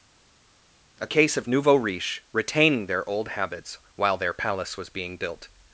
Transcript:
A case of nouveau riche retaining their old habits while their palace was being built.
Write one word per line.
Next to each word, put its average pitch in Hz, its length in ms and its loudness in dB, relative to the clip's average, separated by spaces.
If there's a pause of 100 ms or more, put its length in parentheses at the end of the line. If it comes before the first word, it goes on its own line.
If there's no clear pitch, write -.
(1000)
A 110 60 -4
case 151 300 4
of 120 120 -2
nouveau 139 300 6
riche 101 560 -2
retaining 135 540 2
their 92 220 -2
old 104 220 -2
habits 92 480 -6 (180)
while 101 200 2
their 90 160 0
palace 98 460 -4
was 92 120 -10
being 90 280 -8
built. 85 320 -8 (240)